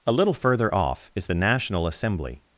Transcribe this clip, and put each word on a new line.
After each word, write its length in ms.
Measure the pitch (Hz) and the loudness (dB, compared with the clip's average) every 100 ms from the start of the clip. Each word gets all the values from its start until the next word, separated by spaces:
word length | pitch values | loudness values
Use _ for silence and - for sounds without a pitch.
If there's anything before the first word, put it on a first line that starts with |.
| - | 0
A 40 | |
little 220 | 117 202 | 2 2
further 400 | 151 127 123 110 | 2 0 2 2
off 380 | 98 73 - - | 2 0 -2 -8
is 120 | - | -10
the 100 | - | -2
National 500 | 87 98 127 - 92 | 0 2 0 0 -2
Assembly. 560 | 82 - 113 92 67 64 _ | -2 -2 -4 -4 -6 -10 _